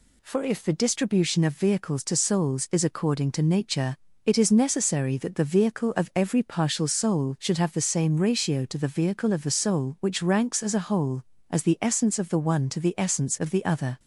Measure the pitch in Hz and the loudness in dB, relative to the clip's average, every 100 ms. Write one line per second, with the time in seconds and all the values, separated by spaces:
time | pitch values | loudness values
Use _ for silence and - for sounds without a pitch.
0 | _ _ - 269 269 214 - 156 233 - | _ _ -6 -4 -2 -2 -2 0 -2 0
1 | 214 196 165 170 160 147 196 196 - 139 | 0 2 2 2 0 2 0 0 -2 -6
2 | - 165 - 202 147 131 - 180 165 - | -2 -2 0 0 0 -2 -2 0 0 0
3 | 160 143 143 147 156 185 214 - 131 135 | -2 0 0 2 2 2 0 -4 -4 -6
4 | - - - 214 208 214 269 277 - 151 | -14 -4 0 2 6 4 4 0 0 0
5 | 131 135 - 185 147 185 220 - 233 190 | 0 -2 -4 -2 2 4 2 0 -2 -2
6 | 175 - 190 247 233 - 156 - 151 - | -2 -2 0 0 0 -2 -2 0 -2 0
7 | 226 175 135 139 - 165 170 160 - 180 | 0 0 0 -4 -2 0 0 0 -2 0
8 | 160 156 202 123 - 139 131 151 143 - | 2 2 2 0 0 -2 -2 -4 -4 0
9 | 170 196 226 175 147 - 214 175 131 151 | -2 0 -2 0 -2 -2 0 0 -2 -4
10 | 196 185 175 196 240 - 214 208 175 202 | -4 -2 2 2 2 -4 -2 -2 0 0
11 | 139 131 - - _ 170 - 165 226 - | 0 -4 -8 -20 _ -2 0 0 0 2
12 | 226 202 180 165 156 165 135 - 170 - | 0 0 -2 -2 0 0 0 -2 -2 0
13 | 185 - 139 - 160 190 185 160 131 127 | -2 -2 -2 -2 -2 -2 0 -2 -4 -6